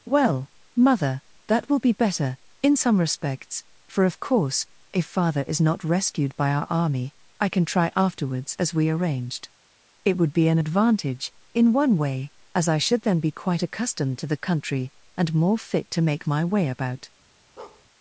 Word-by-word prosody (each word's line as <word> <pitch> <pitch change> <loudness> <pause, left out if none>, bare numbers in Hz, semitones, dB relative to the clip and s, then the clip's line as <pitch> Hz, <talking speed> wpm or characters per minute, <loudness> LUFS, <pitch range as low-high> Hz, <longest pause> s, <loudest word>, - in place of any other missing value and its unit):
"Well, 235 - +2 0.2
Mother, 225 - +4 0.2
that 225 +5 +1
will 285 -1 +3
be 245 -1 +3
better, 170 - -1 0.2
in 285 +1 +6
some 240 -8 +4
respects; 150 -4 -3 0.2
for 190 -1 +2
of 180 - -1
course, 195 - +1 0.3
if 180 -4 0
Father 165 -6 0
is 155 - -2
not 160 +1 +2
rescued 160 -5 0
by 140 -1 +1
our 145 - -1
army, 150 -6 -1 0.2
I 205 -2 +2
can 180 -3 +1
try 170 0 +1
afterwards 145 -9 -1
as 170 -2 0
we 160 0 +2
arranged. 145 -7 -3 0.6
It 190 -3 +2
would 160 -4 +1
be 165 -1 +4
an 165 0 +4
advantage, 160 - +1 0.2
in 235 0 +6
one 270 -4 +4
way, 140 -2 -3 0.2
as 175 -2 +2
I 155 -1 +3
should 235 +9 +2
then 190 -7 +2
be 155 -1 -1
quite 175 +2 -2
accustomed 160 - -2
to 155 - -6
the 155 0 -1
country, 140 -5 -3 0.2
and 175 -3 0
more 170 +7 +3
fit - - -4
to 170 - 0
make 155 0 0
my 150 +1 +1
way 180 -4 +1
about." 130 0 -6
165 Hz, 175 wpm, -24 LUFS, 145-195 Hz, 0.6 s, in